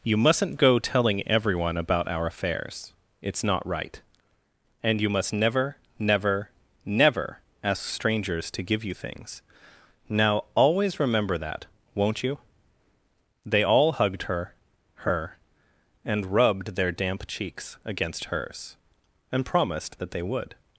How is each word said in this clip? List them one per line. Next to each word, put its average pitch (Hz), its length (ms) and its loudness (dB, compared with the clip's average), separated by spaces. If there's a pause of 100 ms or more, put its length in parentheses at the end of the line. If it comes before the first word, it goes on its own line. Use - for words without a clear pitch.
You 110 140 2
mustn't 151 400 2
go 127 220 6
telling 110 480 0
everyone 90 500 2
about 85 300 0
our 82 180 -2
affairs - 680 -6 (280)
it's - 220 -6
not 101 240 0
right. 82 340 -6 (800)
And 110 180 2
you 107 80 2
must 101 240 0
never, 117 460 0 (220)
never, 104 500 0 (340)
never 107 580 0 (220)
ask 101 240 -2
strangers 101 640 -2
to - 140 -8
give 107 200 0
you 95 120 -4
things. - 480 -14 (680)
Now 107 360 2 (100)
always 175 440 4
remember 107 380 2
that 78 300 -8 (260)
won't 104 300 0
you?" 135 160 -4 (1040)
They 107 160 4
all 120 300 6
hugged 98 320 0
her 87 320 -4 (500)
her 82 340 -2 (680)
and 101 260 -2
rubbed 101 440 2
their 92 160 0
damp 95 360 -4
cheeks - 560 -10
against - 480 -6
hers - 460 -8 (520)
and 131 140 -2
promised 104 560 -2
that 92 120 -8
they 85 100 -4
would. 104 340 -6 (220)